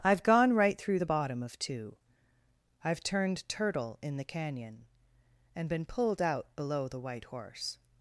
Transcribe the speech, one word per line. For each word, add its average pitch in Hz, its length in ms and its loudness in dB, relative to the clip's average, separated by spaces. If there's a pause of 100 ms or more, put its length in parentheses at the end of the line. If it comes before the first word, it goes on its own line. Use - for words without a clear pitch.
I've 190 200 4
gone 240 300 8
right 202 260 4
through 190 200 0
the 175 80 2
bottom 147 380 0
of 120 160 -10
two. 110 400 -8 (840)
I've 165 180 -2
turned 190 480 -2
turtle 147 540 -2
in 143 140 -4
the 139 60 -6
Canyon 123 640 -8 (720)
and 165 120 -4
been 160 180 -2
pulled 220 360 0
out 156 340 -2
below 143 320 -4
the 131 120 -8
White 123 260 -10
Horse. - 540 -12 (220)